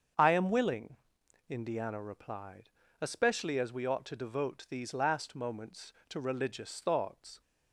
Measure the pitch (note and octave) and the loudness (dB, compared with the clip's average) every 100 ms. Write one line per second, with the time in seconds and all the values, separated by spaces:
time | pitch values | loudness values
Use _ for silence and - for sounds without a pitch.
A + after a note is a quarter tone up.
0 | _ - D#3 F3 F#3 A#3 A#3 A2+ - C3 | _ 6 8 8 4 4 2 0 -6 -18
1 | _ _ _ _ _ B2+ A2+ A2+ A2+ G#2+ | _ _ _ _ _ -6 -2 -2 -2 -4
2 | G#2 G2+ - G2+ G2 F#2+ - _ _ _ | -8 -10 -8 -8 -8 -16 -20 _ _ _
3 | D3+ - A#3+ A3+ E3 C#3 B2 B2 B2+ C3+ | -8 2 2 4 0 0 0 -2 0 -2
4 | - B2+ A#2+ B2+ C#3 - - B2+ A#2+ C3 | -4 -8 -4 -2 -2 -4 -8 -6 -4 0
5 | C#3+ D#3 - C#3 A#2+ A2 A2 - - _ | 2 2 -4 -6 -4 -4 -10 -14 -18 _
6 | _ D#3+ B2+ B2+ C3 - A2 - - D#3 | _ -4 -2 0 -2 -4 -10 -4 0 2
7 | G2 - - - _ _ _ | 0 -8 -20 -20 _ _ _